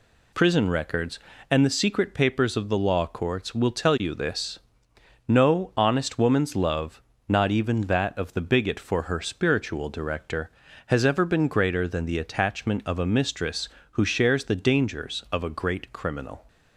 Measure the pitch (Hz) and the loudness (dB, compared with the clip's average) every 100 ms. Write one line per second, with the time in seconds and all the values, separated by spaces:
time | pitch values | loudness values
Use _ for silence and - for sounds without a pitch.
0 | _ _ _ - 175 170 95 85 76 85 | _ _ _ 2 2 4 2 0 -2 -4
1 | 85 - - - - 135 135 - 202 202 | -6 -10 -18 -20 0 4 4 2 0 0
2 | 185 - 131 - 123 117 104 104 98 90 | -4 0 0 2 0 0 -2 0 2 0
3 | 82 - 87 92 - 117 120 - 160 143 | -2 -4 -4 -4 -6 -2 -2 2 0 2
4 | 90 73 73 - - - _ _ _ _ | -2 -4 -4 -4 -10 -12 _ _ _ _
5 | _ _ - 120 135 170 185 - 110 127 | _ _ 2 4 6 4 -2 2 2 2
6 | 131 - 120 139 147 98 85 78 80 - | -2 2 4 4 2 0 0 0 -6 -12
7 | _ _ - 101 101 107 113 117 98 92 | _ _ 0 2 4 2 0 -2 0 0
8 | 95 - 90 - 87 127 101 - - 90 | 0 -4 -6 -6 0 2 2 -6 -4 -4
9 | 82 85 - - 175 123 - 78 73 82 | -2 -6 -6 -2 0 0 -2 -6 -6 -6
10 | 76 78 - 82 78 _ - - - 123 | -6 -6 -6 -6 -6 _ -20 -20 0 2
11 | 131 147 170 170 151 107 92 90 90 87 | 2 2 0 2 2 2 2 2 -2 -2
12 | 82 82 78 - 98 - - 104 - 87 | -2 -4 -4 -2 -2 -2 -2 -2 -2 -2
13 | 87 117 139 - 80 - - - _ - | 2 2 0 -4 -4 -4 -10 -14 _ 0
14 | 101 - 123 135 - 98 127 139 127 73 | 0 2 2 2 -2 0 2 2 0 -4
15 | - - - 87 85 78 90 90 - - | -10 -10 -4 -4 -4 -2 -2 -2 -8 -6
16 | 87 71 60 - _ _ _ | -6 -6 -10 -14 _ _ _